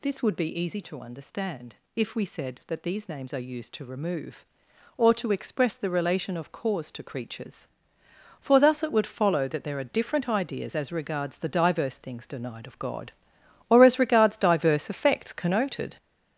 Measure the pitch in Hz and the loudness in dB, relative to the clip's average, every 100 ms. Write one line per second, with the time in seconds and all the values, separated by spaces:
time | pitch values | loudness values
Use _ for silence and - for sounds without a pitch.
0 | 277 277 226 170 160 170 175 208 - 139 | -4 0 -2 0 -4 -2 -4 -6 -10 -12
1 | 117 123 - - 190 139 123 - _ - | -12 -14 -10 -8 -6 -8 -14 -20 _ -4
2 | 220 226 196 - 131 131 _ 160 175 202 | -2 -2 -4 -4 -8 -8 _ -6 -6 -6
3 | 208 147 131 135 127 123 113 - 127 131 | -8 -10 -6 -6 -6 -8 -10 -14 -12 -6
4 | 165 175 - - _ _ _ _ _ - | -4 -6 -8 -16 _ _ _ _ _ 2
5 | 233 226 220 196 - - 247 - 190 180 | 4 4 0 -4 -4 0 0 0 -2 0
6 | 170 185 - 175 156 - 226 196 151 - | 0 -2 -2 -6 -8 -6 -4 -4 -6 -14
7 | - 135 117 - 135 - - _ _ _ | -10 -10 -10 -12 -12 -14 -20 _ _ _
8 | _ _ - - - 269 285 302 311 220 | _ _ -20 -20 4 6 6 4 0 0
9 | 208 - 208 160 135 143 151 143 131 220 | -2 0 2 2 0 -4 -4 -6 -2 -2
10 | 233 302 254 214 175 131 120 156 143 170 | 0 -2 0 -2 -2 -6 -4 -4 -4 -6
11 | 147 151 143 - 156 175 175 170 135 - | -4 -4 -4 -6 -4 2 2 2 -2 -6
12 | - 123 - 127 120 113 113 - 127 120 | -12 -12 -10 -8 -8 -10 -16 -8 -6 -6
13 | 110 _ _ _ _ _ _ 240 254 247 | -10 _ _ _ _ _ _ 10 10 8
14 | 254 233 214 - 185 165 165 151 - 190 | 4 6 4 4 2 4 4 2 -2 0
15 | 285 - - - 175 196 269 - - - | 0 0 -6 -4 -2 0 -2 -6 -10 -10
16 | _ _ _ | _ _ _